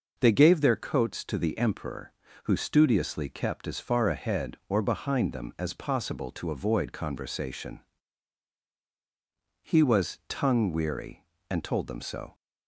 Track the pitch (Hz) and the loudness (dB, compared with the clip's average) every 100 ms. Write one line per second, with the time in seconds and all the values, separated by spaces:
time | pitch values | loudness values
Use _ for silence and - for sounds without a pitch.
0 | _ _ 120 104 156 170 139 110 - 143 | _ _ 4 8 6 8 4 2 0 0
1 | 113 - - 95 80 65 117 - 65 52 | 0 -4 -6 -2 -2 0 -2 -2 -8 -10
2 | 50 _ _ - - 95 - 151 151 101 | -14 _ _ -10 -2 0 2 4 4 2
3 | 76 - 71 - 113 - 85 71 - 120 | 0 -4 -6 -4 -6 -4 -8 -10 -4 0
4 | 107 73 117 95 65 - _ 101 104 107 | 0 0 -2 -2 -4 -10 _ -2 0 -4
5 | - 135 92 64 60 - 87 - - 131 | -2 0 0 -2 -10 -6 -6 -6 -4 -4
6 | - 67 67 - 85 69 101 110 67 - | -4 -6 -8 -6 -6 -4 0 0 -2 -6
7 | 80 65 65 - 67 - 62 57 _ _ | -6 -6 -8 -6 -6 -8 -12 -12 _ _
8 | _ _ _ _ _ _ _ _ _ _ | _ _ _ _ _ _ _ _ _ _
9 | _ _ _ _ _ _ - 160 139 107 | _ _ _ _ _ _ 2 4 6 4
10 | 87 - _ - 139 120 104 80 78 64 | 2 -6 _ -2 2 2 2 0 -2 -4
11 | 55 52 _ _ _ 90 - 113 69 60 | -8 -14 _ _ _ -4 0 -4 -4 -8
12 | - 57 52 _ _ _ | -8 -8 -10 _ _ _